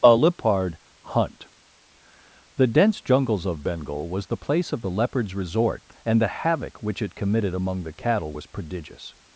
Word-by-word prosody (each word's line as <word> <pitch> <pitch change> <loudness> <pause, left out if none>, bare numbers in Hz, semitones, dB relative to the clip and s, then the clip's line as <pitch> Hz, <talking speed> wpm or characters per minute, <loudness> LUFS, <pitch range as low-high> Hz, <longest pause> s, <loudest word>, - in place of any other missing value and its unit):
A 120 -1 +12
LEOPARD 110 - +3 0.2
HUNT. - - -2 1.1
The 130 - +5
dense 200 - +5
jungles 130 -7 +2
of 80 -6 -3
Bengal 75 -1 -4
was 95 +1 -4
the - - -2
place 165 +4 0
of - - -3
the 95 - -3
leopard's 110 0 -1
resort, 100 +5 0 0.2
and 115 0 +4
the 115 - +3
havoc 165 - -2
which 105 0 -4
it 105 - -4
committed 100 -1 0
among 95 0 -2
the 80 - -8
cattle 100 -4 -1
was 75 0 -9
prodigious. 85 -1 -10
100 Hz, 165 wpm, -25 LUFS, 90-115 Hz, 1.1 s, A